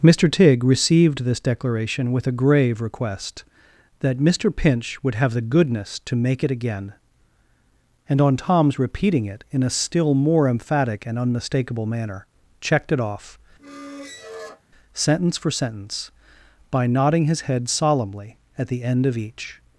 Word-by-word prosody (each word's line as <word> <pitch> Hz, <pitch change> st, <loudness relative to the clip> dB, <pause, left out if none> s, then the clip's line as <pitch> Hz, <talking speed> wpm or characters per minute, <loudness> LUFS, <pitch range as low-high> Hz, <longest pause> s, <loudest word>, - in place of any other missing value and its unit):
Mister 165 Hz, +2 st, +8 dB
Tigg 145 Hz, -7 st, +6 dB
received 140 Hz, +2 st, +4 dB
this 125 Hz, -3 st, -1 dB
declaration 120 Hz, 0 st, -2 dB
with 125 Hz, -2 st, -2 dB
a 130 Hz, -, 0 dB
grave 130 Hz, -2 st, +3 dB
request 110 Hz, -3 st, -7 dB, 0.6 s
that 130 Hz, -2 st, -1 dB
Mister 175 Hz, +8 st, +3 dB
Pinch 130 Hz, -, -1 dB
would 130 Hz, -4 st, -1 dB
have 130 Hz, 0 st, 0 dB
the 120 Hz, -, -2 dB
goodness 120 Hz, -, 0 dB
to -, -, -4 dB
make 125 Hz, +3 st, -1 dB
it 150 Hz, -, 0 dB
again; 110 Hz, -6 st, -6 dB, 1.1 s
and 140 Hz, 0 st, +2 dB
on 140 Hz, -2 st, +4 dB
Tom's 155 Hz, -4 st, +2 dB
repeating 130 Hz, -, 0 dB
it 100 Hz, +1 st, -12 dB
in 135 Hz, -2 st, 0 dB
a 125 Hz, -, 0 dB
still 160 Hz, +2 st, +1 dB
more 150 Hz, +1 st, +3 dB
emphatic 120 Hz, -2 st, -2 dB
and 115 Hz, 0 st, -6 dB
unmistakable 120 Hz, -1 st, -3 dB
manner, 110 Hz, -4 st, -7 dB, 0.4 s
checked -, -, 0 dB
it -, -, 0 dB
off, 105 Hz, -3 st, -8 dB, 1.5 s
sentence 160 Hz, +1 st, +1 dB
for 155 Hz, +1 st, -3 dB
sentence, 110 Hz, -6 st, -6 dB, 0.6 s
by 130 Hz, -2 st, 0 dB
nodding 145 Hz, +6 st, +2 dB
his 160 Hz, -1 st, 0 dB
head 125 Hz, -3 st, -3 dB
solemnly 115 Hz, -8 st, -1 dB, 0.2 s
at 130 Hz, -, -3 dB
the 125 Hz, -1 st, -6 dB
end 125 Hz, +2 st, 0 dB
of 130 Hz, -4 st, -1 dB
each. 110 Hz, +3 st, -10 dB
125 Hz, 150 wpm, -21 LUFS, 115-145 Hz, 1.5 s, Mister